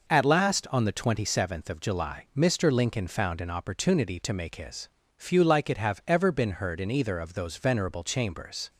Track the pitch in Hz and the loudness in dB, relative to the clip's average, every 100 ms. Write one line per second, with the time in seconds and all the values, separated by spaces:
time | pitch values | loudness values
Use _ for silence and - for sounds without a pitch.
0 | _ 156 131 160 196 190 - 131 107 - | _ 4 6 4 4 0 -2 0 0 0
1 | 127 104 104 - 90 85 - 80 - 90 | -2 0 0 -2 -2 -4 -6 -6 -4 -2
2 | 76 71 - 131 170 - 165 123 120 110 | -4 -8 -8 0 2 4 2 4 2 0
3 | 90 - 92 85 85 87 - 92 - 180 | -4 -2 -2 -2 -4 -6 -6 -2 2 2
4 | 98 87 - 95 82 - 76 - - _ | 0 -4 -4 -4 -6 -10 -14 -14 -16 _
5 | _ _ - 180 165 151 - 127 110 101 | _ _ 0 4 6 4 2 -2 -2 -2
6 | - 170 185 143 113 87 95 82 95 135 | 2 2 4 2 0 0 -4 -4 -2 0
7 | 110 87 82 87 87 - 135 120 92 87 | 0 -2 -4 -6 -6 -2 0 0 -2 -4
8 | - 131 113 80 - - - | -4 -2 -2 -4 -12 -10 -10